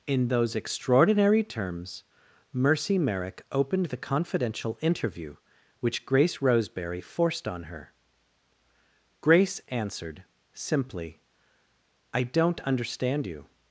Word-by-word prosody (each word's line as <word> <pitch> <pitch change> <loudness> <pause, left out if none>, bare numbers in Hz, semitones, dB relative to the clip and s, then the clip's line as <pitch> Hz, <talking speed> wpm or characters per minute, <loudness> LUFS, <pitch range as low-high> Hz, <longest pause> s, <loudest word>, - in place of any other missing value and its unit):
In 130 -3 +2
those 120 -2 +1
extraordinary 205 - +4
terms 95 - -7 0.5
Mercy 150 +9 +2
Merrick 95 - -2
opened 140 +7 +1
the 125 - -6
confidential 125 -6 -2
interview 105 - -2 0.4
which 120 -2 -2
Grace 140 +5 +3
Roseberry 95 -9 0
forced 170 - -1
on 90 -1 -6
her. 80 -1 -14 1.3
Grace 185 +5 +5
answered, 100 -10 -6 0.3
simply, 90 - -4 0.9
"I 125 +2 +2
don't 165 +7 +1
understand 130 +2 -1
you." 75 -5 -10
125 Hz, 100 wpm, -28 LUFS, 95-155 Hz, 1.3 s, Grace